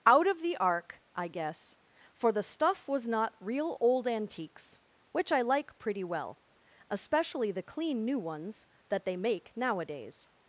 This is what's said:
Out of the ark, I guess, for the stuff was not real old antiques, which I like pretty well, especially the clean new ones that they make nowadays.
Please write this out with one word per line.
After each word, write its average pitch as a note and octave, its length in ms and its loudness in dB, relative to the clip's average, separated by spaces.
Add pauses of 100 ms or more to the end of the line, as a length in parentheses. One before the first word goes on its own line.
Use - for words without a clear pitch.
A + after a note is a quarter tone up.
Out C#4 220 10
of F4+ 160 2
the E4+ 160 -2
ark, F3 420 0 (160)
I F3 120 -4
guess, D#3+ 480 -6 (400)
for A#3 160 4
the G#3 100 0
stuff - 480 0
was C#4 180 -2
not A3 320 0
real C4+ 420 -4
old B3 280 4
antiques, G#3+ 720 -6 (320)
which E4+ 180 -2
I C#4 120 4
like C4 340 0
pretty G3 280 -4
well, D#3 360 -6 (480)
especially B3+ 640 0
the F#3 120 -4
clean C#4+ 440 -4
new C4+ 120 0
ones E3 480 -8 (220)
that G3 160 -2
they F3+ 140 -2
make G3 360 -2
nowadays. E3 760 -6 (180)